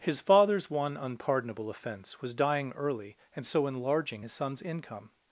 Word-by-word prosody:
His 160 -7 0
father's 200 +3 +7
one 145 -1 -2
unpardonable 125 -4 -3
offense 110 -2 -9
was 125 -1 -5
dying 140 0 +1
early 120 -8 -4 0.2
and 145 - -7
so 150 +1 +4
enlarging 135 -3 -2
his 115 +1 -7
son's 135 -2 -3
income. 160 - -9
135 Hz, 160 wpm, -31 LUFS, 120-150 Hz, 0.2 s, father's